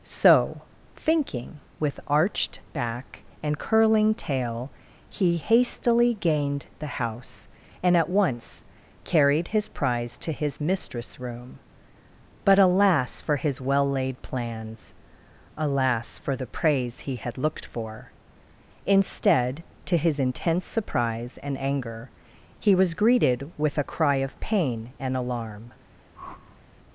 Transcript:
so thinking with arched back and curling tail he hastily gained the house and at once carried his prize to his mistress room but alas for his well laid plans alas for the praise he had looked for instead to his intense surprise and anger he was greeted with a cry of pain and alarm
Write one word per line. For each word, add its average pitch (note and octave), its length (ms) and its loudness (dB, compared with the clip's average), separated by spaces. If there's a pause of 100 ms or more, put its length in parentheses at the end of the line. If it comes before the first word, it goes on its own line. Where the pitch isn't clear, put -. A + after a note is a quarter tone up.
so D3 600 4 (320)
thinking C#3+ 680 -2 (180)
with D3 280 -2
arched - 540 0 (120)
back A#2+ 500 -6 (200)
and D3+ 160 -2
curling A3 560 4
tail B2 560 -2 (360)
he E3+ 300 0
hastily A#3+ 800 2
gained D3 520 0 (120)
the C#3+ 180 -8
house A#2 500 -6 (360)
and F3+ 120 4
at E3+ 140 2
once E3+ 540 0 (400)
carried D3+ 460 2
his G#3 200 0
prize A#2+ 500 -2
to - 120 -4
his D3 300 -4
mistress D3 580 -4
room B2 400 -10 (840)
but G3 160 6
alas F#3 640 4
for D3+ 140 0
his C#3 260 -2
well C#3 280 2
laid C3 320 -2
plans A2+ 720 -6 (600)
alas C3+ 640 -2
for C3+ 160 -4
the B2 120 -6
praise C3 540 0
he C3 160 -4
had - 200 -6
looked C#3+ 300 -2
for A2+ 460 -8 (720)
instead D#3+ 760 2 (220)
to F3 120 2
his D3 220 2
intense D#3+ 460 0
surprise A#2+ 800 -2
and C#3 160 -4
anger B2+ 520 -4 (480)
he G#3 140 4
was F3+ 220 2
greeted E3 640 2
with D3 200 0
a D3 60 0
cry C#3+ 320 0
of C3+ 240 -4
pain B2+ 600 -2
and C3 160 -2
alarm A#2+ 580 -6 (1200)